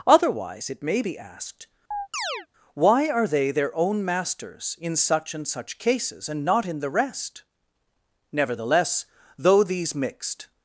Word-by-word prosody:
Otherwise 315 +5 +4
it - - -10
may - - +1
be - - -4
asked, 455 - -12 1.1
why 215 - +5
are 235 -7 +2
they 140 -5 +1
their 145 0 -1
own 195 +5 +1
masters 180 0 -3
in 165 -1 -4
such 160 +1 +3
and 155 -2 -8
such - - -5
cases, 240 +2 -1
and 150 -1 -5
not 230 +9 +3
in 170 -4 -5
the 145 -1 -3
rest 255 - -2 0.9
Nevertheless, - - +1 0.3
though 195 +3 +7
these 180 -5 -2
mixed 140 -3 -5
180 Hz, 140 wpm, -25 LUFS, 150-230 Hz, 1.1 s, though